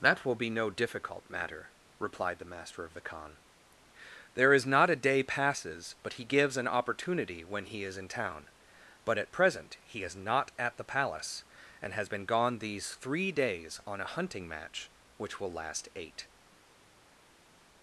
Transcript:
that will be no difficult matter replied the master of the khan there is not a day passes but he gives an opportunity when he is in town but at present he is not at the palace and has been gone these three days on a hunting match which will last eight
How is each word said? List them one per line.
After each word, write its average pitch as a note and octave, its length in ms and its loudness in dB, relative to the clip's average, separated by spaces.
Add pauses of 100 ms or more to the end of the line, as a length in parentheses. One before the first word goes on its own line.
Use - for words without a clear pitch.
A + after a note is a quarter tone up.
that - 240 6
will B2+ 100 4
be A#2 140 0
no A2+ 220 2
difficult F#2 580 -4
matter E2 440 -8 (260)
replied F#2 400 -2
the F2 120 -14
master F2 320 -10
of D#2+ 120 -12
the E2+ 100 -12
khan D#2 320 -12 (960)
there C3 180 8
is C3+ 140 8
not C#3 240 8
a E3+ 60 6
day C3+ 260 6
passes C3 800 0
but - 120 -6
he A#2+ 120 -10
gives C3+ 320 4
an B2 100 0
opportunity A#2 760 0
when G2 220 -4
he G#2 180 -6
is F#2+ 140 -6
in F#2+ 100 -10
town F#2 420 -6 (560)
but A2 140 4
at - 120 -4
present D#3+ 520 2
he - 180 -10
is F2 140 -6
not G#2+ 420 0
at A#2+ 200 -2
the - 120 -12
palace A2+ 540 -2 (400)
and - 100 -6
has G#2 160 -2
been G2+ 160 -6
gone A#2 360 2
these G#2 340 -6
three E3+ 360 -2
days G#2 560 -2
on G2+ 140 -6
a F#2+ 140 -6
hunting A2+ 340 -6
match D#2+ 420 -10 (280)
which G#2+ 200 -6
will F#2+ 140 -4
last D#2+ 420 -6
eight D#2+ 340 -12 (1500)